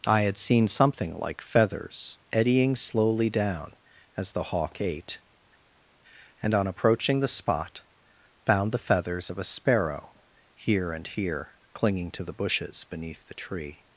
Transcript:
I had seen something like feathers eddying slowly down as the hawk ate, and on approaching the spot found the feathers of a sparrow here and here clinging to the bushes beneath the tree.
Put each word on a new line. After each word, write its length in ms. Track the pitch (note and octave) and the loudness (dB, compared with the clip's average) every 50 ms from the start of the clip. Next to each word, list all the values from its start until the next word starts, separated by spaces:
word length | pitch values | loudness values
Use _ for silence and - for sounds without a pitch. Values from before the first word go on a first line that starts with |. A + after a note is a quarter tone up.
| - | 4
I 140 | G#2+ G#2+ G#2+ | 4 4 4
had 160 | G#2 G2+ G2 | 4 2 0
seen 300 | - - - B2 A#2 A2+ | 0 2 4 6 6 6
something 500 | G#2 - - C3+ C#3+ - - F#2+ E2 E2 | 4 4 4 4 2 2 -2 -8 -6 -6
like 240 | E2 D#2 D#2 D#2 - | -6 -8 -8 -8 -10
feathers 760 | - - - A#2 A2 G2 - - - - - - - - - _ _ _ - | -14 0 2 2 4 4 0 -8 -10 -10 -8 -6 -6 -6 -8 _ _ _ 0
eddying 420 | A2+ A2+ B2 B2 C3 B2+ C3 C3 | 2 2 4 4 4 2 2 2
slowly 540 | A#2+ - - - A2+ A2 A2+ A2+ A2 A2+ A2+ | 2 2 2 2 2 2 2 2 2 0 0
down 460 | A2 G#2+ G#2 G2+ F#2 D#2+ D2 D2+ - _ _ _ _ - _ _ _ | 0 0 0 0 -2 -6 -8 -12 -16 _ _ _ _ -20 _ _ _
as 140 | - G2 - | -6 -6 -4
the 120 | - F2+ E2+ | -4 -4 -4
hawk 380 | - - F2 D#2 D2 - - | -2 -2 -2 -2 -2 -4 -4
ate, 380 | G#2 F#2 D#2 D2+ - - - - _ _ _ _ _ _ _ _ _ _ _ _ _ _ _ _ _ - - - - - _ _ | -4 -4 -4 -6 -8 -10 -10 -10 _ _ _ _ _ _ _ _ _ _ _ _ _ _ _ _ _ -20 -20 -20 -20 -20 _ _
and 120 | - G#2+ G#2+ | 0 2 2
on 120 | G2+ G2 | 2 2
approaching 540 | F#2+ F#2 - - A2+ A2+ - - - C3+ C#3 | 0 -2 2 4 4 4 4 2 0 0 2
the 80 | C3+ | 2
spot 540 | - - - - - F2 D2+ D#2+ - _ - _ _ _ _ _ _ _ _ _ _ _ _ _ | 2 2 2 2 0 -2 -2 -4 -8 _ -20 _ _ _ _ _ _ _ _ _ _ _ _ _
found 280 | - G#2 G2 G2+ A2 | 2 2 4 2 0
the 60 | A2 | -2
feathers 520 | A#2 - - G#2 F2+ E2+ F2+ F2 F2+ F2 | -4 2 2 2 2 2 -2 -6 -4 -6
of 100 | - F2+ | -6 -6
a 60 | F#2+ F#2 | -2 0
sparrow 680 | - - - _ C#3 B2 A2 F2 D2+ D2 D2+ - - _ _ _ _ _ _ _ _ _ | 0 0 2 _ 2 2 2 2 -2 -4 -8 -12 -16 _ _ _ _ _ _ _ _ _
here 380 | - - - G#2+ G2 F#2 E2+ | -6 0 0 0 2 0 -2
and 140 | E2 D#2+ E2 | -6 -8 -10
here 460 | - - - G2 F2+ D#2+ C#2+ - - - _ _ _ _ | -8 -6 -4 -4 -4 -4 -6 -8 -10 -18 _ _ _ _
clinging 380 | - - G#2+ G2 F2+ F2 E2+ | 0 0 2 2 0 -4 -6
to 120 | - - F2+ | -8 -8 -10
the 80 | E2+ | -10
bushes 540 | D#2+ - G2+ F#2 - - E2 - - - - | -6 -4 -2 0 0 -2 -2 -6 -8 -10 -8
beneath 420 | _ F2 E2 E2 E2 D2+ - - | _ -10 -10 -10 -10 -12 -14 -18
the 60 | - - | -18 -14
tree. 500 | - - - G2+ F2 D2+ D2 D#2 - _ _ _ | -14 -10 -8 -8 -8 -8 -10 -12 -16 _ _ _